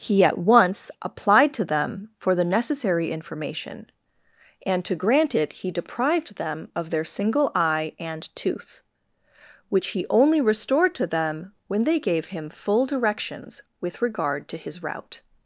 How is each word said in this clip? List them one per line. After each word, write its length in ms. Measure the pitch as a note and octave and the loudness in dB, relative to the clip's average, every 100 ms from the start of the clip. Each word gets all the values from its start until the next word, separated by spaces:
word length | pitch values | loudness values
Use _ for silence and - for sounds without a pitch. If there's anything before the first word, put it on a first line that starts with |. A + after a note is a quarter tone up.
He 220 | - G3 | 2 4
at 160 | E3+ - | 4 4
once 500 | F3 A#3 F3+ G3+ - - | 4 6 6 4 2 -2
applied 500 | - - - G#3+ D4 | -12 -4 4 6 6
to 120 | - | 0
them 440 | D#3+ D3+ D3+ - G#3+ _ | -2 0 -2 -6 -12 _
for 160 | - | 0
the 100 | F3+ | 0
necessary 680 | F3 G3 A#3+ C#4+ G3+ E3+ E3 | 2 0 2 0 0 0 -2
information, 800 | D#3+ - D#3 D3+ D#3 - - - _ _ _ _ _ _ _ | -6 -8 -10 -8 -8 -10 -14 -16 _ _ _ _ _ _ _
and 180 | - F#3 | -2 -2
to 120 | - | -2
grant 400 | E3+ F#3+ C#4 D#4 | -2 2 2 2
it 180 | - D3+ | 0 -2
he 160 | - F#3 | -4 -4
deprived 680 | F3 - - C4+ E4+ D#4 - | -4 -6 -2 0 0 -4 -8
them 320 | E3 D#3 E3 | -6 -6 -8
of 140 | - E3 | -8 -4
their 160 | D#3+ | -2
single 460 | D#3+ - G#3 C#4+ D4 | -2 0 0 2 0
eye 400 | F#3 E3 D#3 D#3 - | 2 0 0 -4 -8
and 360 | D#3+ D#3+ - | -10 -8 -10
tooth, 460 | - F#3+ - - - _ _ _ _ _ _ - - _ | -4 -4 -4 -10 -20 _ _ _ _ _ _ -20 -20 _
which 200 | G3 - | -2 0
he 180 | G3 - | -4 2
only 320 | G#3+ C#4+ D#4+ | 4 4 4
restored 540 | A3+ G#3+ - C#4 F4+ | 2 2 2 2 2
to 100 | - | 0
them 480 | E3+ E3 D#3+ D#3 F#3 _ _ | -2 0 -2 -4 -12 _ _
when 160 | G#3 | 0
they 160 | A#3+ E4 | 0 0
gave 340 | - E3 - | 0 -2 -2
him 160 | F3+ D3+ | -10 -10
full 380 | - - G#3+ C4 | -8 0 0 2
directions 760 | C#4 A3+ G#3 - C#3+ - - _ _ | 0 -2 -2 -8 -10 -10 -12 _ _
with 220 | F3 - | -8 -2
regard 460 | A#3+ A3 D3+ C#3+ C#3 | -4 -2 -2 -4 -6
to 100 | E3 | -10
his 240 | D3+ E3 | -8 -8
route. 400 | D#3 - - - _ _ | -8 -10 -12 -20 _ _